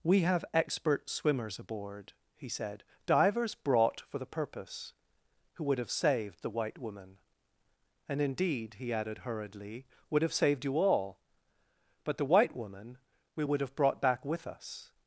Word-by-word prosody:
"We 185 +4 +6
have 175 0 +2
expert 160 -2 +1
swimmers 120 - 0
aboard," 100 -2 -9 0.2
he - - -11
said, - - -5 0.2
"divers 220 +3 +4
brought 115 -5 +3
for - - -7
the - - -7
purpose, - - -7 0.6
who - - -7
would 140 -2 +2
have 120 - -4
saved 110 - +1
the - - -3
white 110 -2 -4
woman, 100 -5 -10 0.9
and 140 - -2
indeed," 135 - -1
he 120 +2 -6
added 110 -1 -3
hurriedly, 110 +1 -8 0.2
"would 150 -1 +3
have 165 - +1
saved 145 -2 +3
you 140 +1 0
all, 100 - +2 0.8
but - - -2
the 145 - 0
white 190 - +6
woman 110 +1 -10 0.4
we 155 - -1
would 145 -1 +1
have 135 -1 -4
brought 140 -3 +3
back 125 -1 +2
with 165 +3 -3
us." - - -10
130 Hz, 160 wpm, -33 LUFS, 110-150 Hz, 0.9 s, We